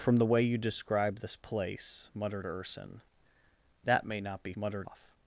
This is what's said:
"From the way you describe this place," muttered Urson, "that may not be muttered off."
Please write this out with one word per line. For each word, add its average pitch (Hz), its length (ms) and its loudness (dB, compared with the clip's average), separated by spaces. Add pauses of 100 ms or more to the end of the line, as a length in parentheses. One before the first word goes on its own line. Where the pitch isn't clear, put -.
"From 123 140 6
the 117 100 6
way 117 160 6
you 120 160 2
describe 104 600 0
this 107 160 -8
place," - 800 -6
muttered 104 320 -4
Urson, 95 560 -8 (840)
"that 120 220 4
may 104 160 -4
not 98 200 -6
be 92 140 -8
muttered 104 320 -4
off." - 260 -14 (180)